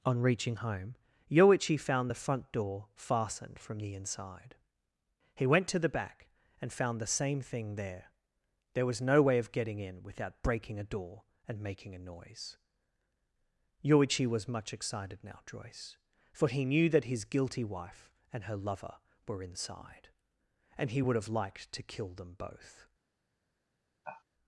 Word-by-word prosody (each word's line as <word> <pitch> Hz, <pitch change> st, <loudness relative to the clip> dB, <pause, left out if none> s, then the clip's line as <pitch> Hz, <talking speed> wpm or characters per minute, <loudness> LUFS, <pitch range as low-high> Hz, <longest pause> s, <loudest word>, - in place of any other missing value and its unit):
On 125 Hz, -2 st, +2 dB
reaching 120 Hz, -2 st, +2 dB
home 110 Hz, 0 st, -6 dB, 0.3 s
Yoichi 175 Hz, -1 st, +8 dB
found 125 Hz, -3 st, 0 dB
the 120 Hz, -, -3 dB
front 135 Hz, +2 st, -3 dB
door 105 Hz, -2 st, -4 dB
fastened 115 Hz, -4 st, -3 dB
from 110 Hz, -1 st, -10 dB
the 105 Hz, -1 st, -7 dB
inside. 95 Hz, -1 st, -9 dB, 0.8 s
He 135 Hz, -, +1 dB
went 170 Hz, +7 st, +6 dB
to 185 Hz, -, +2 dB
the 165 Hz, -1 st, +2 dB
back, -, -, -6 dB, 0.3 s
and -, -, -7 dB
found 120 Hz, -3 st, -2 dB
the 115 Hz, -, -6 dB
same 140 Hz, +2 st, +1 dB
thing 115 Hz, -4 st, -7 dB
there. 95 Hz, -4 st, -9 dB, 0.6 s
There 125 Hz, 0 st, +1 dB
was 125 Hz, -1 st, -2 dB
no 135 Hz, +4 st, +7 dB
way 135 Hz, -3 st, +6 dB
of 120 Hz, -2 st, -1 dB
getting 110 Hz, -4 st, -3 dB
in 95 Hz, -3 st, -10 dB
without 100 Hz, -1 st, -10 dB
breaking 115 Hz, -4 st, -2 dB
a -, -, -6 dB
door 90 Hz, -3 st, -9 dB, 0.2 s
and 120 Hz, -4 st, -8 dB
making 100 Hz, -1 st, -9 dB
a 90 Hz, -, -14 dB
noise. 90 Hz, -1 st, -13 dB, 1.3 s
Yoichi 140 Hz, -2 st, +6 dB
was 115 Hz, -4 st, -2 dB
much 115 Hz, -4 st, -5 dB
excited 100 Hz, -1 st, -6 dB
now; -, -, -16 dB
joyce -, -, -14 dB, 0.4 s
for 155 Hz, -, +4 dB
he 135 Hz, +2 st, -1 dB
knew 155 Hz, +6 st, +5 dB
that 155 Hz, -5 st, +4 dB
his 120 Hz, -4 st, -4 dB
guilty 130 Hz, +1 st, -1 dB
wife 95 Hz, -3 st, -11 dB, 0.2 s
and 125 Hz, -5 st, -8 dB
her 105 Hz, +3 st, -6 dB
lover 100 Hz, -2 st, -7 dB, 0.3 s
were 95 Hz, -, -6 dB
inside, 90 Hz, 0 st, -10 dB, 0.7 s
and -, -, -2 dB
he 140 Hz, +3 st, +1 dB
would 130 Hz, -2 st, +3 dB
have 110 Hz, -1 st, -1 dB
liked 110 Hz, -3 st, -4 dB
to -, -, -7 dB
kill -, -, -9 dB
them 90 Hz, 0 st, -15 dB
both. -, -, -15 dB
115 Hz, 160 wpm, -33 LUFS, 100-130 Hz, 1.3 s, Yoichi